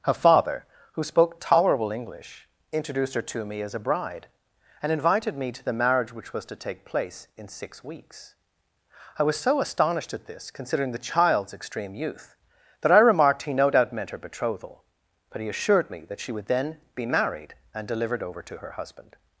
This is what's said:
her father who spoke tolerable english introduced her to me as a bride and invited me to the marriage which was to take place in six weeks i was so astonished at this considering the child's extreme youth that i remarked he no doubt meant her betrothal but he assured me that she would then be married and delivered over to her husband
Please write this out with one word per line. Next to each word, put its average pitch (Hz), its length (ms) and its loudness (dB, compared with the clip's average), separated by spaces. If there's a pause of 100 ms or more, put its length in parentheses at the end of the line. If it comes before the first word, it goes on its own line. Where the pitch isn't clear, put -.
her 135 100 2
father 95 500 6 (280)
who 156 100 -4
spoke 165 360 4
tolerable 147 520 4
english 107 560 -12 (260)
introduced 135 400 -2
her 117 80 0
to 110 240 -6
me 104 160 -6
as 104 140 -6
a 113 40 -4
bride 113 480 -4 (540)
and 151 100 -2
invited 165 460 2
me 131 140 -4
to - 120 -16
the 120 100 -2
marriage 120 380 2
which 117 220 -14
was 110 120 -4
to - 100 -12
take - 300 -8
place 104 420 -6 (100)
in 107 100 -14
six - 360 -14
weeks - 500 -16 (840)
i 156 40 2
was 147 140 2
so 285 240 0
astonished 165 540 -2
at 107 100 -12
this - 240 -14
considering 135 420 -2
the 117 140 -8
child's 156 480 2
extreme 98 400 -8
youth - 400 -10 (480)
that 156 100 4
i 180 60 10
remarked 165 460 6
he 147 100 -4
no 135 160 4
doubt 131 240 4
meant 107 160 -6
her - 80 -8
betrothal - 640 -6 (480)
but 117 100 -8
he 110 80 -6
assured 175 440 2
me 82 180 -12
that 101 100 -8
she - 120 -8
would 107 160 -6
then 143 300 -2 (180)
be 120 100 -4
married 117 480 -2 (220)
and 107 120 -8
delivered 113 360 -2
over 87 180 -8
to - 160 -14
her 78 140 -12
husband - 460 -14 (220)